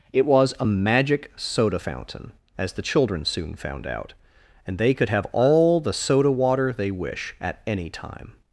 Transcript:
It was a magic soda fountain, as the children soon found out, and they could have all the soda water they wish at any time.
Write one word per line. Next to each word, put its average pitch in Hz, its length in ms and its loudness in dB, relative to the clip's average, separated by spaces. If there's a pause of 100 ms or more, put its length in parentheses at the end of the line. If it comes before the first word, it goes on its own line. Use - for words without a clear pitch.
(120)
It 131 120 4
was 135 340 4
a 123 60 -2
magic 120 680 2
soda 101 440 0
fountain, - 560 -10 (240)
as 92 160 -4
the 104 100 -8
children 101 420 0
soon 82 300 -6
found 69 320 -8
out, 55 260 -8 (540)
and 92 120 -6
they 120 140 4
could 123 160 0
have 104 240 0
all 160 480 4
the 110 120 -2
soda 139 380 2
water 131 420 0
they 101 180 -2
wish 90 500 -8
at 90 260 -6
any 92 220 -4
time. - 440 -14 (200)